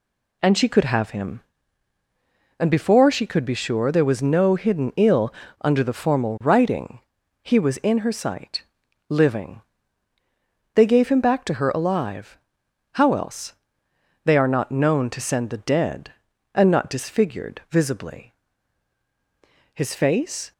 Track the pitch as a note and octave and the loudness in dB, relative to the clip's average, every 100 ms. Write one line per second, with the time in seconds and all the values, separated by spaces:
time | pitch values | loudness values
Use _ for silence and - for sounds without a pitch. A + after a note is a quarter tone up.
0 | _ _ _ _ F#3 F#3+ A#3+ A3 C#3 A#2 | _ _ _ _ 2 2 2 2 2 -2
1 | G#2+ G#2 F#2+ A2 _ _ _ _ _ _ | -2 -6 -8 -10 _ _ _ _ _ _
2 | _ _ _ _ _ _ E3 D#3 - A3 | _ _ _ _ _ _ 0 0 4 6
3 | C#4 - G#3+ E3+ B2 B2 - A2+ A#2+ E3+ | 6 2 -2 -2 -2 -6 -2 -2 0 2
4 | C#3 B2 C#3 E3 F#3+ F#3+ A3 F3 B2+ - | 0 0 0 2 2 2 -2 -2 -4 2
5 | A3 C#3+ A2 - - _ D3 C#3 B2 A#2 | 2 4 0 -6 -20 _ 0 0 0 -2
6 | D#3+ C#3+ A#2+ A2 B2 G#3+ B3 E2+ B1 - | -2 0 -2 -2 2 2 2 -2 -8 -18
7 | _ _ _ _ - A#3+ C#3+ C3+ G#3 A3+ | _ _ _ _ 0 2 2 -2 -2 0
8 | A3 G#3+ C3 F#2 - - _ _ _ _ | -2 -6 -8 -8 -12 -14 _ _ _ _
9 | _ D3+ D3+ A2 F2 G#2 _ _ _ _ | _ 2 2 0 -10 -18 _ _ _ _
10 | _ _ _ _ _ _ _ - A3 A#3+ | _ _ _ _ _ _ _ 2 4 4
11 | B3 C4+ B3 C4 - C#3+ C#3 D#3+ E3+ F#3+ | 4 0 0 -2 -4 -2 -2 -2 -2 -4
12 | A2+ G2 G#2 _ _ _ _ _ _ - | -6 -10 -16 _ _ _ _ _ _ 0
13 | C#4+ B2 - - - _ _ _ _ _ | 2 0 -6 -12 -16 _ _ _ _ _
14 | _ _ - D3+ C3 C3 - C3+ D3+ D3+ | _ _ 0 2 2 0 -2 0 0 0
15 | B2 B2 - B2+ A#2 A2+ - D3 A2+ C#2 | -2 -6 -4 -4 -4 -8 -2 0 0 -6
16 | - _ _ _ _ - F#3+ E3 - C3 | -16 _ _ _ _ 2 4 2 -2 -10
17 | - - G3 A#2+ G#1+ - _ E3 C#3 A2 | -6 -2 -2 -4 -12 -16 _ -2 -2 -6
18 | E2+ - - _ _ _ _ _ _ _ | -10 -16 -20 _ _ _ _ _ _ _
19 | _ _ _ _ _ _ _ - C#3+ - | _ _ _ _ _ _ _ -8 -8 -2
20 | C#3+ F#3 E4 - - | 0 0 -4 -10 -12